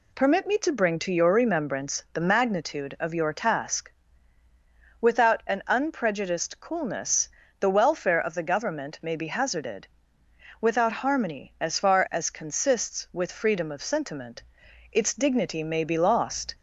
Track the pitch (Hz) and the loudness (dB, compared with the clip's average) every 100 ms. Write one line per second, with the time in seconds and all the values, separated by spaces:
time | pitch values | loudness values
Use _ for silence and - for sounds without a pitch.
0 | _ - 269 349 359 415 - 262 180 165 | _ 0 4 4 2 0 0 2 2 2
1 | - 175 170 208 247 165 147 135 139 - | -2 4 4 4 4 2 0 -4 -4 -8
2 | - 160 170 214 254 185 - 147 139 - | -6 -2 2 2 2 -2 -4 -8 -8 -6
3 | 165 165 156 147 226 175 113 - - _ | -4 -2 -2 0 0 0 -2 -8 -8 _
4 | _ _ _ _ _ _ _ _ _ _ | _ _ _ _ _ _ _ _ _ _
5 | 233 233 226 - - 196 - 226 311 - | 2 4 4 4 -2 -6 0 0 0 -2
6 | 233 208 190 170 - - - 339 262 113 | -2 -2 -4 -4 -4 -10 -10 -6 -6 -6
7 | 110 - - - _ _ 196 196 254 320 | -2 -2 -2 -10 _ _ 2 4 4 2
8 | 202 170 170 165 160 190 226 156 139 - | 2 2 0 -6 -2 -2 -2 -6 -10 -8
9 | 160 160 160 185 262 170 127 98 - _ | -6 -6 -6 -4 -2 -4 -6 -10 -14 _
10 | _ _ _ _ - - 226 226 226 - | _ _ _ _ -20 0 0 4 2 2
11 | 262 277 190 135 - _ 165 - 196 190 | 0 0 0 -6 -16 _ -4 2 4 4
12 | - 170 156 - 156 - 277 233 - - | 4 -2 -4 -8 -8 -2 0 0 0 -8
13 | - 170 175 - 220 196 160 143 - 302 | -8 -4 -4 0 0 0 -2 -6 -2 -2
14 | 285 147 120 117 - _ - - - 220 | -2 -8 -10 -14 -20 _ -20 -20 -2 0
15 | 220 - 277 254 175 160 156 160 160 165 | 0 0 2 2 0 -4 -2 -2 0 2
16 | 180 226 120 - - - | 4 4 0 -4 -10 -12